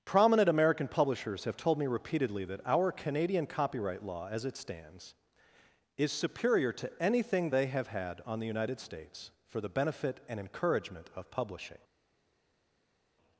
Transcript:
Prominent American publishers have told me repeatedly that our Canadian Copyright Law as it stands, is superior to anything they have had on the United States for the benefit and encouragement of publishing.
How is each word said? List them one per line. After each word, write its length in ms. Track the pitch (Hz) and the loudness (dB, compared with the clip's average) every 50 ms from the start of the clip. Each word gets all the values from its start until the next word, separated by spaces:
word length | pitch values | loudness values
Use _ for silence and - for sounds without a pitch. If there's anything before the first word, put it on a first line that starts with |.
| _ | _
Prominent 440 | - - 196 214 226 226 220 202 175 | 4 6 8 8 8 8 8 6 6
American 380 | 160 156 156 160 156 - 147 | 6 6 6 4 4 2 -2
publishers 580 | 123 - 165 147 135 123 - - 117 101 90 - | -2 2 2 4 4 2 -2 -2 -6 -6 -2 -4
have 120 | 120 107 | -4 -4
told 200 | - - 165 160 | 0 0 0 2
me 100 | 147 147 | 2 2
repeatedly 580 | 131 120 110 - - 156 151 120 113 101 101 95 | 0 0 -2 -2 -2 0 0 0 0 0 -4 -4
that 160 | 90 95 98 - | -4 -6 -6 0
our 260 | 127 131 165 185 185 | 0 2 2 2 0
Canadian 560 | 185 - - 156 139 147 165 175 196 180 151 | -2 -2 -4 -2 -2 0 0 0 0 -2 -2
Copyright 560 | - - - 143 135 - 123 101 95 90 98 104 | -2 -2 -2 -2 -2 -2 -2 -2 -2 -4 -4 -6
Law 240 | 98 90 85 87 | -6 -6 -6 -6
as 180 | 98 110 113 113 | -6 -6 -4 -4
it 120 | 135 - | -6 -8
stands, 580 | - - - 92 82 80 76 87 90 - - - _ _ _ _ _ _ _ _ - _ _ _ _ _ _ _ | -8 -10 -10 -10 -10 -12 -18 -18 -18 -20 -20 -20 _ _ _ _ _ _ _ _ -20 _ _ _ _ _ _ _
is 140 | - 147 143 | 0 0 0
superior 600 | - - - 156 - - - 247 240 190 139 120 110 | 0 -2 -4 -4 -4 0 2 4 4 4 2 0 -2
to 180 | - - 113 - - | -4 -8 -8 -4 0
anything 500 | 160 196 240 247 220 - - 185 175 156 | 0 2 2 2 2 2 0 0 2 2
they 160 | 131 131 135 | 2 2 2
have 220 | 131 131 135 123 | 2 0 -2 -4
had 340 | - 113 98 90 87 87 - - | -2 -4 -4 -4 -4 -6 -8 -6
on 160 | 120 110 113 | -6 -4 -2
the 60 | 113 | -2
United 340 | 113 107 110 110 113 131 - | -2 0 0 0 -2 -2 -6
States 520 | - - 92 80 78 - - - - - _ _ _ | -8 -12 -12 -12 -12 -14 -16 -16 -16 -16 _ _ _
for 140 | _ - 113 | _ -6 -6
the 100 | 104 104 | -6 -2
benefit 500 | - 135 139 156 143 - - 135 127 - - | -2 0 0 0 -2 -2 -4 -4 -4 -6 -10
and 120 | - 120 104 | -8 -8 -8
encouragement 680 | 98 90 - - - 175 147 110 95 - 95 82 82 - - | -8 -10 -6 -2 0 2 2 0 -2 -4 -12 -12 -14 -12 -12
of 140 | 92 90 _ | -12 -12 _
publishing. 480 | - - 123 101 90 80 - - - - _ _ _ _ _ _ _ _ _ _ _ _ _ _ _ _ _ _ _ _ _ _ _ _ _ _ _ _ _ _ _ | -4 -4 -4 -4 -6 -12 -12 -14 -16 -20 _ _ _ _ _ _ _ _ _ _ _ _ _ _ _ _ _ _ _ _ _ _ _ _ _ _ _ _ _ _ _